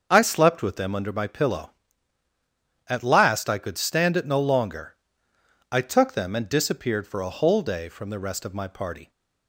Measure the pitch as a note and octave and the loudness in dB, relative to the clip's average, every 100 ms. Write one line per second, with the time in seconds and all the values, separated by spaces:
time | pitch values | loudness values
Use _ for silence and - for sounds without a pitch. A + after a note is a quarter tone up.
0 | _ G3 A3+ - D#3+ - G#2 - F#2+ G2+ | _ 4 4 4 4 4 -6 -4 -4 -4
1 | G2 G#2 G#2 - C#3+ E2+ - _ _ _ | -4 -6 -6 0 -2 0 -8 _ _ _
2 | _ _ _ _ _ _ _ _ - B2 | _ _ _ _ _ _ _ _ -6 -4
3 | B2 E3 F3+ A2 - G#2 G#2 F2+ - D#3+ | 4 6 6 2 -2 -4 -4 -6 -2 0
4 | F3 F3 C#3+ C#3 C#3 C3+ G#2+ D#2+ D2 _ | 2 0 0 0 2 2 0 -8 -14 _
5 | _ _ _ _ _ _ _ B2+ B2+ B3+ | _ _ _ _ _ _ _ -2 2 2
6 | C4 - F#2 A2 G#2+ D3 - - B2 G#2+ | 2 0 -4 -6 -2 -2 -2 -4 -2 -4
7 | G#2 G2+ F#2 - D#3 G#3+ D3+ F2 E2+ - | -4 -6 -6 0 2 2 -2 -6 -8 -12
8 | G2+ G#2 F#2+ F#2 G#2 G2 F#2+ - F#2 E2 | -10 -6 -6 -8 -8 -8 -8 -8 -8 -8
9 | - _ _ _ | -16 _ _ _